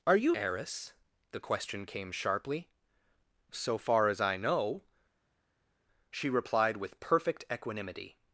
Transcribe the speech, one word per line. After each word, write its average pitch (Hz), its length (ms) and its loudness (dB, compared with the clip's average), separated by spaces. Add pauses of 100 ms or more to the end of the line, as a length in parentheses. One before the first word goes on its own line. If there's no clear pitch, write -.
"Are 180 100 8
you 269 180 2
heiress?" 98 580 -4 (380)
The - 80 -6
question 101 440 -4
came 95 280 -8
sharply. 135 560 -2 (800)
"So - 260 -2
far 110 320 4
as 98 120 0
I 98 160 2
know," 123 480 -2 (1300)
she - 160 -2
replied 110 480 2
with 98 240 -8
perfect - 500 0
equanimity. 104 640 -8 (160)